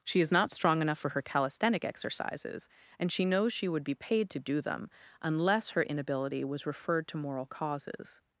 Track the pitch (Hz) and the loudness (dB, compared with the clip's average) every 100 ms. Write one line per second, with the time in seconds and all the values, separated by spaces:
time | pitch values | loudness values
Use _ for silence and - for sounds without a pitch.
0 | - 185 156 175 180 - 170 160 156 151 | 2 2 6 4 4 2 4 4 2 0
1 | 143 139 - 143 135 - 220 208 - - | -2 -2 0 2 2 2 0 2 -2 -6
2 | - - - - - - - _ - - | -6 -4 -4 -6 -8 -8 -12 _ -20 -4
3 | 175 - 185 185 226 - 190 156 139 139 | -2 2 2 4 2 0 0 0 -2 -6
4 | - 220 208 - 131 147 143 - - - | 0 0 0 -4 -2 -2 -2 -6 -8 -16
5 | - - 160 156 175 214 - 175 - 147 | -20 -6 0 2 4 2 2 0 0 -2
6 | 139 135 139 139 135 143 151 139 - 165 | -2 -2 -2 -2 -4 -4 -6 -6 -2 -2
7 | 160 160 143 135 135 - 156 143 - - | -2 -6 -6 -6 -8 -6 -4 -4 -6 -12
8 | - - _ _ | -14 -20 _ _